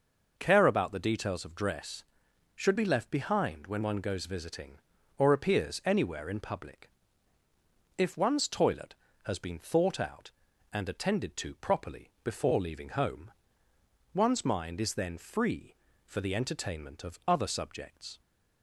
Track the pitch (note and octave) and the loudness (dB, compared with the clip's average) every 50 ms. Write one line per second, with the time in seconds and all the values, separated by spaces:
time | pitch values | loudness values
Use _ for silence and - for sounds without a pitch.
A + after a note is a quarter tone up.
0 | _ _ _ _ _ _ _ _ - D#3+ F#3 G#3 G3 C#3 G#2 G#2+ F#2 - G2 F#2+ | _ _ _ _ _ _ _ _ 4 6 8 8 8 8 6 4 0 0 -2 -2
1 | F2+ A2 A2 G#2 - G#2 F#2 F2 - E2+ D#2+ - G2+ G2 E2 D2 - - - - | 0 0 0 0 0 -2 -2 -2 -6 -10 -6 -2 0 0 0 -2 -8 -12 -14 -14
2 | - _ _ _ _ _ _ _ _ _ _ - - G3 G3 A3 A3 F#3+ C#3+ A#2+ | -16 _ _ _ _ _ _ _ _ _ _ 0 0 2 2 2 2 2 2 0
3 | - _ - C#3+ - - G#3 G#3 F3 G#2 D#2 D2+ D2 F2+ G#2 G#2 G#2+ G#2+ G#2 G2+ | 0 _ -4 -4 0 0 0 2 2 0 -4 -8 -8 -4 -2 -2 0 0 0 0
4 | F#2 G2+ G2 F#2 - F2 G2 F2+ E2 E2 - - D2 C2+ C#2 - _ _ _ _ | -2 -2 -2 -2 -4 -6 -6 -6 -6 -8 -10 -12 -14 -14 -16 -20 _ _ _ _
5 | _ _ _ - C#3 C#3+ C#3+ C#3 - F#3+ G3 C3+ E2 - - - - F#3+ G3+ G#3 | _ _ _ 2 4 4 4 4 4 2 2 2 2 -2 -8 -4 0 2 2 2
6 | C#3 F2 D#2 D2+ D2+ E2+ G2+ G#2+ - - G#2 F2 - C#2+ - _ - _ _ _ | 2 0 -2 -8 -6 -6 -6 -6 -4 -6 -8 -8 -8 -16 -16 _ -20 _ _ _
7 | _ _ _ _ _ _ _ _ _ _ _ _ _ _ _ _ _ _ _ - | _ _ _ _ _ _ _ _ _ _ _ _ _ _ _ _ _ _ _ 0
8 | F#3 E3+ - D3+ F3+ A#3+ D4 D4 - - - - F3 A#2 D#2+ D2 D#2 - - _ | 0 0 2 0 2 2 2 0 0 -2 2 4 4 4 4 0 -8 -14 -16 _
9 | _ _ _ _ _ - G2 - - F2 E2+ E2 - - - E3 F3 F#3+ F3+ - | _ _ _ _ _ -4 -4 -4 -4 -8 -8 -8 -6 2 2 4 4 4 0 -2
10 | G2+ D2 C#2 - - - _ _ _ _ _ _ _ _ - G#2 F#2+ F#2 - - | -6 -6 -6 -16 -20 -20 _ _ _ _ _ _ _ _ -4 -4 -2 -4 -6 -2
11 | - F#3 G#3+ F#3+ G2 D#2+ - - - D2 C#2 _ - - G3 - - - - - | -2 0 0 0 -2 -4 -6 -8 -8 -8 -10 _ 0 0 0 0 0 -10 -12 -12
12 | - _ _ _ _ A#2 A2 - - C3+ - A2 F#2 E2 D#2+ C#2+ C#2+ C#2 - C3+ | -16 _ _ _ _ -6 -4 0 2 2 2 2 0 -2 -6 -8 -10 -4 0 0
13 | C#3 F2+ C2+ - F#2+ A2+ - _ _ _ _ _ _ _ _ _ _ _ _ _ | 0 0 0 -6 -14 -20 -20 _ _ _ _ _ _ _ _ _ _ _ _ _
14 | _ _ - F3+ G#3+ A#3+ B3+ - - C#3 G#2+ F2 E2 E2 G#2+ G#2 A2+ G#2 - - | _ _ 2 4 4 4 4 2 2 2 2 2 0 -4 -4 -2 -2 -2 -2 -2
15 | F#2+ F2+ F2 E2+ - - - G#3+ A#3+ G3+ F#2+ C#2+ - - _ _ _ _ _ _ | -4 -4 -4 -8 -12 -4 0 2 2 2 0 -2 -6 -16 _ _ _ _ _ _
16 | _ _ - G2+ F#2+ G2 F#2+ G#2+ C3+ - E3 - - G2+ F2 D#2 D2 C#2 D2 - | _ _ -6 -4 -2 0 0 0 0 -2 -4 -4 -4 -6 -6 -6 -8 -12 -12 -10
17 | - F2+ - - _ - F3+ D3+ G#2+ - - - E2 - - - C#2+ - _ _ | -10 -12 -12 -6 _ 0 2 2 2 -2 -2 -4 -6 -6 -8 -14 -14 -14 _ _
18 | - - - _ _ _ _ _ _ _ _ _ | -16 -16 -16 _ _ _ _ _ _ _ _ _